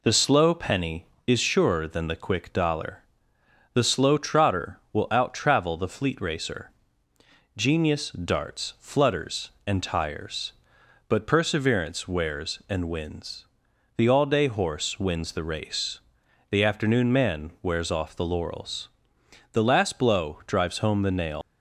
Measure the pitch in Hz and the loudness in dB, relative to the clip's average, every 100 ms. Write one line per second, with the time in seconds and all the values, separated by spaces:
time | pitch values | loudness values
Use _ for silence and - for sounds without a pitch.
0 | 117 110 - 143 165 170 - 101 82 80 | 4 2 4 6 6 2 0 0 -2 -6
1 | _ _ - 120 - 190 151 82 80 85 | _ _ 0 2 2 2 2 2 -2 -4
2 | 82 82 - 90 - - 85 80 - - | -4 -6 -2 -4 -2 0 0 0 -6 -14
3 | _ _ _ _ _ _ _ 123 117 - | _ _ _ _ _ _ _ 0 2 4
4 | 135 147 - 151 151 92 - - _ 107 | 4 4 2 4 4 2 -6 -14 _ -2
5 | - 117 123 - 151 127 90 82 92 - | 2 0 0 -2 2 2 0 -4 -6 -4
6 | 139 113 90 80 - - - _ _ _ | -4 -2 -6 -4 -8 -10 -14 _ _ _
7 | _ _ _ _ _ - 117 165 160 147 | _ _ _ _ _ -2 0 2 2 0
8 | - 90 87 82 - - - - - 135 | -4 -8 -2 -2 -2 -10 -12 -12 -4 2
9 | 139 90 - - - _ - 95 - 90 | 2 2 -6 -10 -10 _ -2 -2 0 -2
10 | 76 73 104 - - _ _ _ _ _ | -2 -6 -10 -10 -10 _ _ _ _ _
11 | _ 107 - 156 165 160 135 104 78 - | _ -2 2 0 2 0 2 2 0 -6
12 | - 87 80 73 80 - - 98 85 82 | -4 -2 -2 -4 -8 -12 -6 -4 -2 -4
13 | 78 - - - _ _ _ _ _ - | -8 -12 -14 -16 _ _ _ _ _ 0
14 | 117 135 143 143 143 107 87 76 - - | 4 4 2 2 0 0 -2 -2 -6 -2
15 | 95 82 82 - 80 78 - - - - | -2 -2 -4 -6 -6 -8 -8 -8 -8 -10
16 | _ _ _ _ _ 101 104 101 107 120 | _ _ _ _ _ 2 2 2 2 4
17 | 123 131 120 78 78 - 92 85 82 82 | 4 2 2 -2 -8 -6 -2 -2 0 -2
18 | 78 - 87 87 82 - - - - _ | -4 -4 -2 -2 -4 -8 -10 -12 -12 _
19 | _ _ _ - _ 113 113 156 196 - | _ _ _ -20 _ 0 4 4 2 0
20 | 123 98 78 78 - 98 87 - 107 101 | 2 2 0 -10 -2 0 0 0 0 2
21 | 98 92 82 76 - _ | 0 0 -2 -6 -12 _